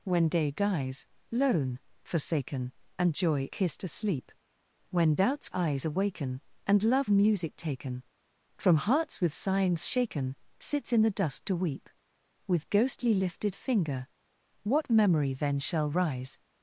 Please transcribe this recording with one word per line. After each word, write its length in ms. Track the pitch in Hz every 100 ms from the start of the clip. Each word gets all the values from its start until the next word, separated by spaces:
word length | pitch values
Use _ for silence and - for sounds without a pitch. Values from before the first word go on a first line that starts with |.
When 260 | - 180 160
day 200 | 170 151
dies, 580 | 143 202 175 131 131 - - _
lone, 480 | 233 277 175 131 123 _ -
forsaken, 680 | - 160 - 156 - 135 127 - - -
And 160 | 180
joy 380 | 151 170 147 135
kissed 340 | - 180 -
asleep; 480 | 185 - 214 139 - _ _ _ _ _ _
When 260 | 175 165
doubt's 360 | 151 208 285 -
eyes 320 | 185 170 139 156
awaken, 560 | 151 202 - 131 127 - - -
And 160 | 202
love, 280 | 214 262 262
music 460 | 202 208 208 165 -
taken 480 | 156 135 131 123 _ _ _ _ _ -
From 180 | 185 156
hearts 440 | 185 285 320 -
with 140 | 170
sighings 540 | - 196 190 185 170 -
shaken, 480 | 254 247 147 131 135 - _
Sits 320 | - 294 -
in 100 | 226
the 80 | 220
dusk 360 | 196 160 - -
to 100 | 175
weep: 340 | 175 131 - _ _ _ _ _ -
With 240 | 175 -
ghostly 420 | 202 254 - 240
lifted 440 | 196 185 - 208 -
finger 500 | - 233 151 131 127 _ _ _ _ _
What 260 | 202 285 -
memory 460 | 220 208 160 139
then 240 | 131 143 139
shall 320 | - 165 151
rise? 480 | 160 170 127 131 - _ _